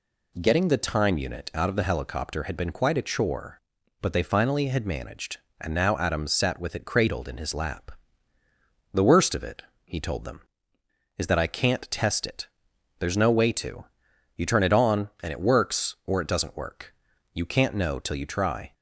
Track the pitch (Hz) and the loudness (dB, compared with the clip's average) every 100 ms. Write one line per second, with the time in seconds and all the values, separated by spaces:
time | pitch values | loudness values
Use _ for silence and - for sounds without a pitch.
0 | _ _ _ - 87 143 185 135 - 107 | _ _ _ -2 2 4 4 0 0 2
1 | 104 82 65 57 - 80 90 98 98 80 | 2 2 -2 -8 -8 -2 0 0 0 -2
2 | 69 67 - 78 73 82 87 - 131 156 | -2 -6 -4 -6 -6 -4 -4 0 0 0
3 | - - 98 64 - - _ _ _ _ | -4 -2 -2 -2 -8 -20 _ _ _ _
4 | 98 87 85 101 120 147 139 131 104 71 | -2 0 2 2 2 0 0 -2 -2 -4
5 | 55 - - - _ _ 78 80 95 95 | -6 -12 -12 -12 _ _ -4 2 2 2
6 | 87 78 76 - 95 - 87 85 - 120 | 0 -2 -2 0 0 -2 -6 -8 0 2
7 | 113 87 - 64 78 73 78 - - - | 2 0 -8 -8 -6 -4 -4 -6 -14 -20
8 | _ _ _ _ _ _ _ _ _ 95 | _ _ _ _ _ _ _ _ _ 2
9 | 101 175 - 73 - - _ _ _ 82 | 6 6 6 -2 -6 -12 _ _ _ -6
10 | - 67 - - _ _ _ _ _ _ | -4 -6 -8 -14 _ _ _ _ _ _
11 | _ - 87 85 82 - 127 127 - - | _ -8 0 2 2 0 0 0 -4 -2
12 | 107 - - - - _ _ _ _ _ | 0 0 -4 -12 -16 _ _ _ _ _
13 | 87 95 113 113 117 - 65 - - _ | -2 2 4 4 2 0 -6 -10 -16 _
14 | _ _ _ - 87 113 92 104 120 104 | _ _ _ -6 0 4 6 6 6 2
15 | 101 _ 85 65 95 127 101 - - - | -2 _ -8 -2 4 4 2 -2 -4 -8
16 | - 92 82 87 80 - - _ - _ | -2 -2 0 -2 -2 -6 -10 _ -20 _
17 | _ _ _ - 87 - 131 101 85 67 | _ _ _ -6 -2 2 0 0 -2 -2
18 | - 71 67 - 92 55 - _ | -4 -6 -6 -2 -2 -4 -12 _